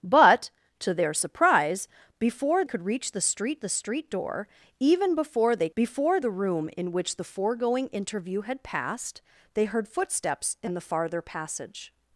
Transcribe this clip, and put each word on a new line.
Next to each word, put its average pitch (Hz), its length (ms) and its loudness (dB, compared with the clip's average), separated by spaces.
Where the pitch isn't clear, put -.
But, 262 460 8
to - 140 -2
their 160 200 0
surprise, 185 760 2
before 285 460 0
could 175 220 -6
reach 233 260 -4
the 190 100 -6
street 254 420 -4
the 196 100 -8
street 254 400 -4
door, 196 380 -6
even 359 360 4
before 240 400 2
they 165 200 0
before 294 460 0
the 240 100 -2
room 180 460 -2
in 180 160 -4
which 175 240 -4
the 180 80 -8
foregoing 240 640 -2
interview 196 540 -6
had 254 200 -8
passed, 151 580 -6
they 214 100 2
heard 214 240 -2
footsteps - 760 -4
in 180 120 -4
the 175 60 -4
farther 165 400 -2
passage. - 720 -10